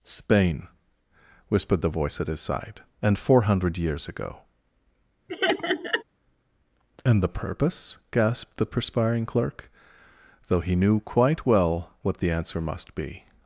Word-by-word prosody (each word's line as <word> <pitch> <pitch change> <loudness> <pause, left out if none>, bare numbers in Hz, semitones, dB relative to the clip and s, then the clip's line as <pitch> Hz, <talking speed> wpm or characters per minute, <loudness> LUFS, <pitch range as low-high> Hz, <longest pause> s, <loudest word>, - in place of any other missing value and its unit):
"Spain!" 90 -8 +2 0.8
whispered - - +2
the - - -1
voice 75 -3 -2
at - - -2
his 80 -1 -3
side, - - -4 0.2
"and 105 -1 +3
four 130 -3 +6
hundred 95 -4 +1
years 80 -4 -2
ago." - - -9 2.6
"And 110 -7 +4
the 90 - -2
purpose?" - - -1
gasped 110 -1 0
the 110 - +1
perspiring 115 -1 0
clerk, 120 +1 -3 0.8
though 90 -2 +3
he 90 +1 -1
knew 105 +4 +4
quite 130 +7 +2
well 85 -6 +2
what 95 - -2
the 90 - 0
answer 85 0 -3
must 80 -1 -6
be. - - -8
100 Hz, 130 wpm, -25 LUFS, 85-115 Hz, 2.6 s, four